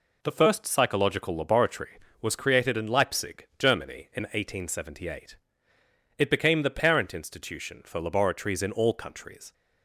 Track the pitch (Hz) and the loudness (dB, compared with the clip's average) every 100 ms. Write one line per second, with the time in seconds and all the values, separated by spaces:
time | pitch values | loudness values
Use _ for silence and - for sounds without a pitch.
0 | _ _ - - 160 202 - - 123 98 | _ _ -8 4 4 4 -2 2 2 4
1 | 98 98 - 82 80 110 110 - 78 - | 2 0 -4 -6 2 4 2 -2 -12 -14
2 | - _ 110 - 139 127 127 110 110 127 | -20 _ -4 -2 2 2 2 -2 0 2
3 | 135 - 87 - - _ 135 104 67 62 | 2 -2 -8 -16 -20 _ 4 4 -2 -14
4 | - - 101 110 101 98 87 - 78 73 | -12 -10 -6 -6 -4 -8 -6 -8 -8 -10
5 | 87 76 - - _ _ _ _ _ _ | -10 -10 -14 -20 _ _ _ _ _ _
6 | _ - 147 147 151 160 143 - 160 156 | _ -2 0 2 2 2 0 2 2 4
7 | 92 87 - 87 - 76 - - - 87 | 0 -8 -10 -14 -12 -12 -12 -14 -10 -6
8 | 82 98 101 87 104 90 95 - 113 - | 0 2 2 0 -4 -2 -2 2 0 0
9 | - - - 95 - _ _ _ | -10 -14 -18 -20 -20 _ _ _